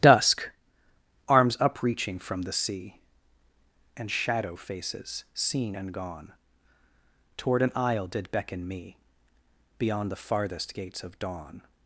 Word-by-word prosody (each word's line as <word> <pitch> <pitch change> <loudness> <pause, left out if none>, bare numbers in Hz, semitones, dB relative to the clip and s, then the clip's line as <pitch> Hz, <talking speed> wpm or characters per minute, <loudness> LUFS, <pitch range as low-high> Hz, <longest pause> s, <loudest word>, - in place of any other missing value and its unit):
Dusk - - +10 0.8
arms 130 -4 +8
upreaching 120 -8 +1
from 90 0 -6
the 90 +1 -6
sea, 95 -1 -2 0.9
And 115 -3 -8
shadow 110 -5 0
faces, 90 +1 -7
seen 120 -8 0
and 95 -1 -8
gone, 90 -5 -9 1.0
Toward 125 -1 +1
an 130 -1 +3
isle 120 -6 +1
did 95 +1 -6
beckon 90 -2 -4
me, 90 -2 -10 0.8
Beyond 105 -3 -1
the 95 - -5
farthest 100 -4 -3
gates 95 -3 -8
of 90 +2 -13
dawn. 85 -5 -9
95 Hz, 120 wpm, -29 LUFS, 90-115 Hz, 1.0 s, Dusk